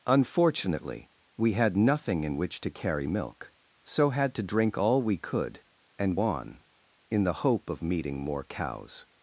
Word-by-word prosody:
Unfortunately 130 - +2 0.3
we 115 0 +3
had 110 -3 +2
nothing 105 - +3
in 75 -2 -3
which 90 +1 -3
to - - -3
carry 70 -2 -3
milk, - - -5 0.3
so 145 -1 +3
had 135 -1 0
to 110 - -3
drink 110 +3 +1
all 120 +7 +4
we 105 -6 0
could, - - -4 0.4
and 95 -3 0
on, 100 - -2 0.5
in 105 -2 +3
the 90 -2 +2
hope - - +2
of - - -5
meeting 80 -5 -2
more 70 -1 -4
cows. - - -7
100 Hz, 165 wpm, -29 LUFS, 80-120 Hz, 0.5 s, all